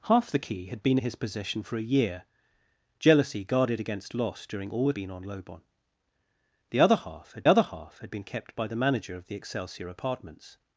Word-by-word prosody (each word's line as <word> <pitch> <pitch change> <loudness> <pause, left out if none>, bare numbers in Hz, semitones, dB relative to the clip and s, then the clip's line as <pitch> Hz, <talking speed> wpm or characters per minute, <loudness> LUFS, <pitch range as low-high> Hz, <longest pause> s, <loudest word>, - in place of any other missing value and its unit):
Half 235 +2 +4
the 145 - +2
key 100 -10 -8
had 110 +2 -10
been 130 +4 +4
his 125 -2 -4
possession 110 -2 -5
for 115 - -6
a 110 0 -5
year, 115 -9 +1 0.8
jealousy 140 -9 +6
guarded 125 +2 +1
against 105 -2 -6
loss 115 -6 -4
during 100 -1 -7
all 125 +4 0
the 140 - +3
been 95 -6 -7
on 90 0 -11
Lobon; 100 -2 -12 1.1
the - - +3
other - - +8
half - - -14
had - - -15
other - - +9
half - - -14
had - - -14
been 105 -2 -7
kept 115 +1 -9
by 115 -2 -3
the 115 - -7
manager 120 -8 0
of 90 0 -13
the 100 - -8
Excelsior 90 -2 -8
Apartments. 125 +7 -8
110 Hz, 200 wpm, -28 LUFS, 100-130 Hz, 1.1 s, other